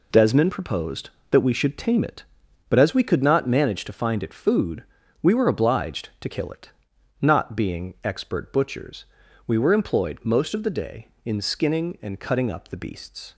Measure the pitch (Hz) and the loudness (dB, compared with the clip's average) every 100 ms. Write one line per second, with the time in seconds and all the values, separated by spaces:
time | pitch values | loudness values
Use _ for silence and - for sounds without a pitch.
0 | _ 113 110 131 175 - 180 95 80 67 | _ 6 6 4 2 -2 -4 -4 -4 -8
1 | - _ _ 139 127 120 143 - - 240 | -12 _ _ 4 4 0 -2 -2 -2 0
2 | 123 - - _ _ _ _ 113 151 254 | -2 -8 -20 _ _ _ _ 4 4 4
3 | 247 147 139 165 123 127 139 98 - - | 2 2 4 2 2 2 2 -2 -8 -4
4 | 117 110 - - - 233 90 80 - _ | -2 -2 -6 -4 0 0 0 -6 -14 _
5 | _ _ 160 240 240 107 113 123 78 76 | _ _ 2 4 2 2 2 2 -2 -10
6 | - _ - - 90 - - _ _ _ | -14 _ -8 -6 -8 -10 -18 _ _ _
7 | _ _ 143 147 - 113 101 87 90 - | _ _ 2 2 0 -2 -2 -2 -8 -6
8 | 110 92 - 87 - 135 135 - - - | -8 -8 -6 -8 -2 -2 -2 -6 -14 -18
9 | - _ _ - - 113 139 214 202 113 | -20 _ _ -16 -2 0 2 0 0 0
10 | 85 71 113 117 156 214 214 139 78 - | 0 -4 0 0 0 -4 -4 -4 -8 -12
11 | - _ 123 104 95 - 151 160 170 - | -18 _ -6 -4 -4 -2 0 0 -4 -8
12 | 107 98 - 123 123 85 - 92 - - | -10 -10 -4 -2 -2 -4 -12 -10 -10 -12
13 | - - - | -18 -18 -20